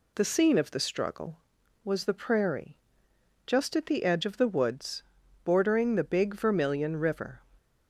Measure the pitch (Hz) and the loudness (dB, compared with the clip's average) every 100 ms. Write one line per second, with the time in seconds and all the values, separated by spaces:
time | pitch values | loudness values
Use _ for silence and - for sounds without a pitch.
0 | _ - 202 - 320 214 147 143 - - | _ -2 0 4 6 4 2 -2 -4 -2
1 | 107 - - 156 _ _ _ _ 202 196 | -6 -6 -12 -12 _ _ _ _ -4 -2
2 | - 196 - 220 196 135 - - _ _ | -2 -4 0 0 2 -2 -8 -20 _ _
3 | _ _ _ _ - 247 277 320 - 285 | _ _ _ _ -2 0 0 -4 -2 -2
4 | 180 170 202 - 247 175 120 131 - - | 0 0 -2 -2 0 2 0 -2 -10 -12
5 | _ _ _ _ - 180 196 220 233 214 | _ _ _ _ 0 2 2 2 2 0
6 | 151 180 202 202 220 196 139 143 151 160 | 0 0 0 0 0 2 0 0 -2 0
7 | 160 151 - 127 _ _ _ _ | -2 -2 -10 -12 _ _ _ _